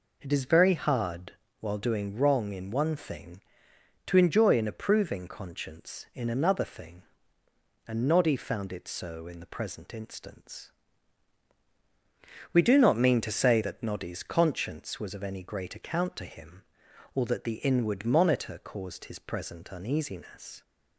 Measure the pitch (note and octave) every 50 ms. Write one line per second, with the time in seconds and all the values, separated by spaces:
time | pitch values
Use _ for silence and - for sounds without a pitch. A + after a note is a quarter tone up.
0 | _ _ _ _ - C3+ C#3+ C#3 B2+ - E3 E3 F#3 G3 F3+ C#3+ - D#3 C#3 A#2+
1 | G2+ F2+ E2+ F2 F2+ - - _ _ _ _ _ - G#2+ G#2 G#2 G#2 B2 A2+ G#2
2 | G2+ G2+ G2 A2+ C#3 C#3+ C#3 B2 G#2+ G2+ G2+ F#2 F#2 F#2+ G#2+ C3+ D3+ D#3+ D#3 D3
3 | - - E2+ D#2 E2+ F2 F2+ F#2+ _ _ _ _ _ _ _ _ _ _ _ _
4 | _ - - F#3 F3+ E3+ C#3 G#3 A3+ G#3 D3 A#2 G#2+ A2 - - - - G#3 A3
5 | G3+ - G#2+ F#2 F2+ F2 - - G2 F2+ E2+ - - - D#2 E2+ _ - - -
6 | - _ _ - A#2+ A#2 A#2 C3 D3+ F3+ G3 - A#2+ - - - E2+ E2 E2+ F2
7 | - _ _ _ _ _ _ _ _ _ _ _ _ _ _ _ _ - A2+ A2+
8 | A#2+ C#3 E3 F3+ F3 E3 C#3+ A#2+ - - B2+ G#2 G2 F#2 F#2 F2+ _ - - -
9 | - E2+ E2 E2 E2 F2 F2 E2+ E2+ _ - - A2+ F#2+ - - F2+ - - A2+
10 | A2 - - - - - - - _ - - - - - _ _ _ _ _ _
11 | _ _ _ _ _ _ _ _ _ _ _ _ _ _ _ _ _ _ _ _
12 | _ _ _ _ - - - - - - - E3+ D#3+ A3+ C4 C#4+ C4 F3+ A2+ A2+
13 | B2 B2+ B2 A#2 - A2 - - - B2+ A#2 A2+ G2+ G2+ F2+ _ - A2 G#2 G2+
14 | - F2 F2 - - - - E3+ E3+ D#3+ C3+ - - - E2 D#2 - - - -
15 | A2 F#2+ G2 F#2+ G2+ G2 F#2+ F#2+ F2+ - G#2+ G2 F#2 F2+ - - - - - E3+
16 | F3+ F3+ - - F2+ D#2 - - D#2 E2 F2+ F#2+ _ _ _ _ _ _ - -
17 | - - _ C3+ B2 A2 A#2+ G2+ - A#2 A2+ - - C#3 C3 B2 A#2 G#2+ G#2 F#2+
18 | G#2 A#2 B2+ D#3+ F#3 F3+ C#3 - - - F2 E2+ _ - - G#2 F#2 F#2 - -
19 | - - F2+ - _ - - G2 E2+ - F2+ E2+ E2+ - G2 F2+ F2+ A2 C#3 D#3
20 | D3 - G2 E2 D2+ - - - - - - - _ _ _ _ _ _ _